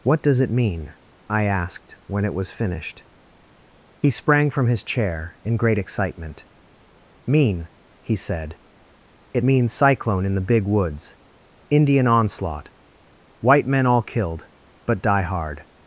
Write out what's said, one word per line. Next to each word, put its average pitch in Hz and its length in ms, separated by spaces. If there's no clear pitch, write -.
"What 147 200
does 131 180
it 120 80
mean?" 92 440
I 107 140
asked 95 540
when 101 180
it 95 80
was 92 180
finished. - 520
He 147 80
sprang 147 400
from 131 180
his 120 160
chair 85 600
in 113 140
great 113 200
excitement. 90 680
"Mean?" 113 420
he 113 140
said; 80 420
"it 123 120
means 127 300
cyclone 117 520
in 98 100
the 98 60
big 104 240
woods! 92 520
Indian 143 380
onslaught! 101 640
White 135 260
men 135 200
all 123 160
killed, 85 440
but 107 160
die 101 200
hard!" 80 440